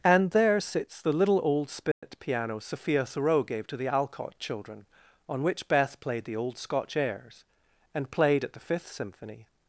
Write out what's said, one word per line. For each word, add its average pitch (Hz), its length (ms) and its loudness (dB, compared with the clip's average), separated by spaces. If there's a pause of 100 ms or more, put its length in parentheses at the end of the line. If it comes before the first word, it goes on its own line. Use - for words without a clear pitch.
And 185 280 6
there 214 280 4
sits - 400 -6
the 156 140 0
little 196 300 4
old 147 260 0
spinet - 500 -6
piano 117 380 -4
Sophia 139 480 -2
Thoreau 147 380 2
gave 110 240 -6
to 139 100 -10
the 127 100 -4
Alcott - 520 -4
children, 104 460 -10 (420)
on 135 160 -4
which - 240 -2
Beth 139 320 2
played 117 240 -6
the 110 140 -6
old 120 200 -4
Scotch - 380 -4
airs, 120 480 -4 (500)
and 143 180 -4
played 147 340 4
at - 80 -14
the - 80 -18
Fifth - 300 -4
Symphony. 110 580 -12 (180)